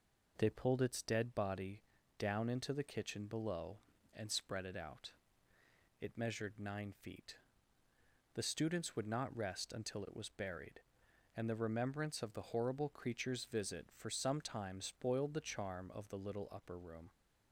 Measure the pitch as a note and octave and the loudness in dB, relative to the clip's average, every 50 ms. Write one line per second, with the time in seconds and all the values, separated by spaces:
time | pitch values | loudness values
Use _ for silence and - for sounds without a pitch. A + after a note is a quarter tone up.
0 | _ _ _ _ _ _ _ - A2 G#2+ - - - B2+ C3 B2+ C3 A#2+ - - | _ _ _ _ _ _ _ 4 4 4 4 4 4 4 6 6 4 2 2 -2
1 | - - A2+ A2 A#2 A#2+ - A2 G#2 G2 F#2+ F#2+ F#2+ F#2+ G2+ - _ _ - _ | 0 2 2 2 2 2 2 2 2 2 2 -2 -2 -6 -6 -10 _ _ -20 _
2 | _ _ _ - G#2+ G#2 G2+ G#2+ A2+ A#2 B2 B2+ - - C3+ D3 C#3 - - A2+ | _ _ _ 0 2 4 4 4 4 4 2 2 0 0 0 0 -2 0 -2 -2
3 | G2+ - - G2+ G#2 G#2 A2+ A2+ A2 A2 F2+ E2 E2 F2 F#2+ G#2 - - - _ | -2 -2 -4 -4 -4 -2 -2 0 0 0 0 0 -2 -6 -8 -12 -16 -20 -20 _
4 | _ - - - A2 G#2+ - - - - G#2 F#2+ F#2 F#2 F#2 G2 D#2+ D2+ C2+ - | _ -16 -10 -8 -4 0 0 -2 0 0 -2 -2 -2 -2 -4 -4 -4 -4 -8 -12
5 | - - - - _ _ _ _ _ _ - - - - - _ _ _ _ _ | -14 -16 -18 -18 _ _ _ _ _ _ -20 -20 -20 -20 -20 _ _ _ _ _
6 | - - - A2 A#2 A#2 G#2+ - A2 G2+ G#2+ G#2 G2+ G2+ G2+ G#2 G#2 G2+ F#2+ - | -6 -6 -2 0 0 0 2 0 -4 -4 -4 -4 -4 -2 -2 -2 -2 -4 -6 -8
7 | - F#2+ F#2 - _ - - - - _ _ _ _ _ _ _ _ _ _ _ | -10 -10 -10 -8 _ -14 -16 -16 -18 _ _ _ _ _ _ _ _ _ _ _
8 | - - _ _ _ _ _ - A#2+ - - - D3+ E3 F3 F3 E3 - - A#2+ | -20 -20 _ _ _ _ _ 0 0 0 2 4 4 4 4 2 0 0 -2 0
9 | G#2 G#2+ A2 A#2+ C3+ G#2 F#2+ A#2 G#2+ F#2 F#2 - - - - A2+ G#2+ - - G#2+ | 0 2 2 2 0 0 0 0 0 0 0 -4 -6 -4 -4 -4 -4 -2 -4 -4
10 | G2 - - - G#2 - - - G#2 F#2+ F2 D#2 - - - - - _ _ _ | -4 -4 -6 -8 -8 -8 -4 -4 -2 -2 -2 -4 -8 -10 -12 -16 -20 _ _ _
11 | - - - - _ _ _ A2+ A2+ A2+ A2+ A2 A2+ A2 A2 A#2 B2 C3 C#3 D3 | -20 -20 -20 -20 _ _ _ 0 2 2 2 2 2 2 4 4 2 2 2 0
12 | D3+ D#3 - - - A#2+ - G#2 F#2+ - - A#2 A#2 B2 C3 C#3 D3 C#3+ - - | -2 -2 -2 -2 -4 -2 -4 -6 -6 0 2 4 4 4 2 2 -2 -2 -2 -2
13 | - B2 A2+ - - B2+ B2+ A#2+ - - - A2 G2 - F#2+ E2 A#1 - - - | 0 0 0 2 0 0 0 0 -2 0 0 0 2 2 -4 -4 -6 -10 -14 -8
14 | - - - - - C3 C#3 D3+ - - - A2 G2+ F#2+ F#2 F#2+ - - - _ | -6 -4 -2 2 2 4 2 2 0 -2 -2 -2 -2 -2 -4 -4 -6 -6 -6 _
15 | - B2+ B2+ C3 C#3+ D3 D3 D#3 - - - - G#2 F#2+ F#2 F2+ F#2 F2+ - G#2+ | 2 4 4 4 2 2 0 -2 -2 -2 -2 -2 -2 -2 -2 -4 -6 -6 -6 -8
16 | G2+ G2+ - G2 G2 G2+ G2 G2+ F#2+ - G2 G2+ _ - F2+ F2 F2+ E2+ E2 E2 | -6 -4 -6 -4 -2 -2 -2 -2 -4 -4 -6 -10 _ -6 -8 -6 -6 -8 -10 -10
17 | E2 - _ _ _ _ _ _ _ _ | -12 -14 _ _ _ _ _ _ _ _